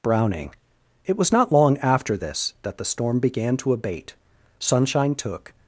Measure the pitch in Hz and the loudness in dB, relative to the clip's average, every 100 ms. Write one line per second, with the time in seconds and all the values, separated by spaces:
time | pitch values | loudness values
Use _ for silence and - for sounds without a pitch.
0 | 117 110 113 87 71 - _ _ _ _ | 2 2 2 -2 -8 -16 _ _ _ _
1 | - 196 180 226 247 147 147 139 131 131 | -6 -2 2 2 4 4 4 4 2 0
2 | - 104 78 71 - _ 98 - 95 - | 0 -4 -4 -6 -8 _ -12 -8 -8 -2
3 | 120 123 127 123 117 127 135 120 107 85 | 0 2 0 0 -2 -2 0 -2 -2 -8
4 | - - _ _ _ _ - 127 135 147 | -12 -20 _ _ _ _ 0 2 2 2
5 | 143 139 107 85 - _ | 0 -2 -6 -10 -14 _